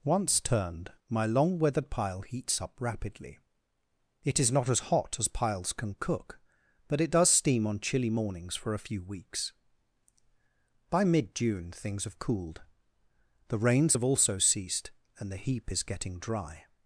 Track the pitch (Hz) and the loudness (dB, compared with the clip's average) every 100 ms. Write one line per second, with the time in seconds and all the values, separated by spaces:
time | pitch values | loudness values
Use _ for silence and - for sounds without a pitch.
0 | 139 185 175 - - 117 90 82 90 - | 2 2 2 0 2 0 0 -8 -14 -18
1 | _ 113 110 120 165 180 156 139 143 - | _ 0 2 4 4 4 2 0 -2 -4
2 | 98 92 - 123 - - - - 120 101 | -4 -4 -8 -8 -4 -4 -4 -6 -6 -4
3 | 104 - - - _ _ _ _ _ _ | -8 -10 -18 -18 _ _ _ _ _ _
4 | _ _ 143 - 120 139 127 117 - 160 | _ _ 0 4 4 4 2 0 2 0
5 | - - 113 - 113 98 92 - 104 98 | 0 -4 -4 0 -2 -2 -4 -6 -8 -6
6 | - 131 - - _ _ _ _ _ 147 | -4 -4 -4 -20 _ _ _ _ _ -2
7 | 160 170 175 - 151 123 107 104 - 135 | 2 4 6 4 4 2 0 -2 -2 0
8 | 120 113 107 90 87 - 117 104 - 107 | 0 0 -2 -6 -10 -8 -6 -6 -6 -8
9 | 92 98 - - - _ _ _ _ _ | -8 -12 -8 -6 -6 _ _ _ _ _
10 | _ _ _ _ _ _ _ _ _ 170 | _ _ _ _ _ _ _ _ _ 2
11 | 196 165 110 - 117 98 87 - 107 101 | 6 4 2 -2 0 0 -6 -8 -8 -6
12 | 107 - - 107 85 78 - _ _ _ | -8 -6 -2 -2 -4 -12 -20 _ _ _
13 | _ _ _ _ _ 107 120 123 156 120 | _ _ _ _ _ 2 4 6 4 2
14 | 123 139 - 95 - 107 92 - - - | 2 2 0 2 0 0 -4 -8 -8 -20
15 | _ - 101 95 131 123 - 92 - 95 | _ -12 -10 -6 -4 -4 -4 -6 -6 -6
16 | 95 90 - 113 78 80 _ _ | -6 -8 -6 -6 -6 -14 _ _